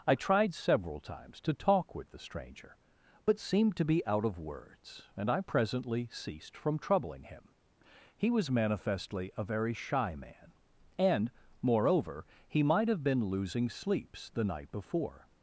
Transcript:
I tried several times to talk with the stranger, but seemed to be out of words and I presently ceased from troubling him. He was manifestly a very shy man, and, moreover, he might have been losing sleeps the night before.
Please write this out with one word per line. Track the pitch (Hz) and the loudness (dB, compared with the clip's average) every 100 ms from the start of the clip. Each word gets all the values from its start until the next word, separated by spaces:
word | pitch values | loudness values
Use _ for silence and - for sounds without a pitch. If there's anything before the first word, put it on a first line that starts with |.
| - | 2
I | |
tried | 135 - 196 214 | 2 4 4 4
several | - - 143 82 76 | 0 2 2 2 -8
times | - - - - | -8 -12 -12 -6
to | - | -4
talk | 151 - 196 - | 0 2 2 2
with | - 67 | -10 -10
the | - | -14
stranger, | - 80 65 65 - - _ _ _ _ | -10 -10 -10 -16 -20 -20 _ _ _ _
but | - 208 | 0 0
seemed | - 196 220 - | 2 4 4 2
to | |
be | 156 160 | 2 2
out | - 104 | 4 2
of | 110 87 | 2 -2
words | 78 71 55 - - - - | -8 -10 -14 -20 -20 -20 -14
and | - 104 | -4 -2
I | 151 | -2
presently | - 139 113 123 123 117 120 | 0 0 2 -2 -2 -4 -4
ceased | - - 78 - - | -8 -10 -10 -14 -4
from | 151 156 | -2 -2
troubling | - 196 90 67 | 2 0 0 -10
him. | - - - _ _ _ - - - _ | -14 -18 -20 _ _ _ -20 -20 -20 _
He | 226 | 2
was | 233 147 | 2 2
manifestly | 120 107 104 - 98 - 98 92 - | 2 4 2 0 -2 -2 -6 -4 -6
a | |
very | 101 110 113 | -2 0 0
shy | 117 - 143 104 | -2 -4 -2 -2
man, | 76 - - - _ _ _ - - | -6 -12 -18 -20 _ _ _ -16 0
and, | 190 131 113 - - - | 2 2 0 -4 -20 -4
moreover, | 127 113 120 175 82 73 - - _ | 2 4 4 2 0 -10 -14 -20 _
he | 151 | 0
might | 143 175 226 | 4 4 2
have | 196 | 0
been | 139 131 | 2 2
losing | 101 95 95 120 120 | 2 0 0 0 -2
sleeps | - 196 196 - - - | -2 -2 -2 -4 -16 -8
the | - | -2
night | 104 78 73 | -2 -2 -6
before. | 104 - 170 92 67 - _ | -10 -4 -4 -4 -8 -20 _